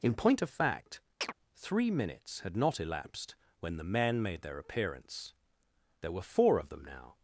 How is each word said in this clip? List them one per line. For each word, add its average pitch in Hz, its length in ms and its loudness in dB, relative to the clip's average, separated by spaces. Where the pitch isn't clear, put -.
In 117 140 4
point 254 260 6
of 170 80 0
fact, - 540 -2
three 233 340 0
minutes 101 520 -2
had 90 160 -4
not 143 240 2
elapsed 80 540 -6
when 82 160 -4
the 80 80 -6
men 117 360 2
made 90 200 -4
their 71 180 -8
appearance. - 760 -6
There 78 100 -4
were 95 240 -6
four 208 240 8
of 71 80 -6
them 73 160 -12
now. 65 400 -16